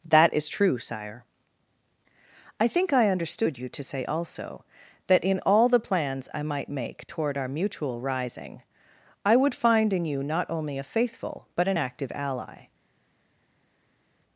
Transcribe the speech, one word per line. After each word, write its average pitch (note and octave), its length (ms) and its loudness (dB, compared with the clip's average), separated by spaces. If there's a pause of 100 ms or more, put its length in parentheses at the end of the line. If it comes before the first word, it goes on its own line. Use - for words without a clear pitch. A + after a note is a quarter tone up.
"That D#3+ 300 6
is D3+ 140 0
true, E3+ 320 0
sire." G#2+ 460 -4 (1300)
"I A#3 80 2
think F4+ 240 0
I A#3+ 180 4
understood E3+ 480 -2
you B2 120 -8
to - 140 -6
say C3+ 220 -4
also D#3 600 -6 (420)
that F#3 160 6
in F#3+ 220 2
all A3 240 6
the A#3+ 100 4
plans C#3+ 540 -2
I D3 100 -4
might D3 260 -4
make B2+ 380 -6
toward D3 320 -4
our C3 100 -4
mutual C#3+ 520 -4
rising, B2+ 640 -4 (640)
I A3 100 6
would C4 180 4
find A3 400 4
in F3 120 0
you C#3 180 0
not D#3 260 -2
only D3+ 280 -4
a C#3 60 -4
faithful - 720 -4
but F3+ 120 2
an F#3+ 100 0
active C3 380 -4
ally." C3+ 540 -6 (1700)